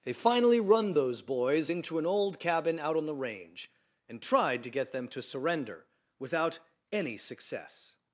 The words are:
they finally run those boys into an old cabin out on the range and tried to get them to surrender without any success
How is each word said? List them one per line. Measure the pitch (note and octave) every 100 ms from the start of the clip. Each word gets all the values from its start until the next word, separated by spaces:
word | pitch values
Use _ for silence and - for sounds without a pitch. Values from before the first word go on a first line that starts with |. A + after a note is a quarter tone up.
they | -
finally | B2 A#3 B3 A#3+ A#3+
run | G3+ A3 G#3+
those | D#3 C3 A#2
boys | - C3 B2 D#3 D#3
into | E3+ - E3
an |
old | D#3+ G3+ G3 D#3+
cabin | D3 E3 D#3+ E3
out | D3+ D#3+
on |
the | D#3
range | C#3+ B2+ G2+ E2 E2+ - _ _ _ -
and | A#2
tried | - C4 E3+ B2
to | B2
get | C3 C3
them | C3 B2
to | C3
surrender | - C3+ D3+ E3 A2+ E2 _ _ _ _
without | C3+ E3 E3 D#3 _ _ _
any | G#3 D#3
success | G#2 - A#2+ - G#2+ - - - _ _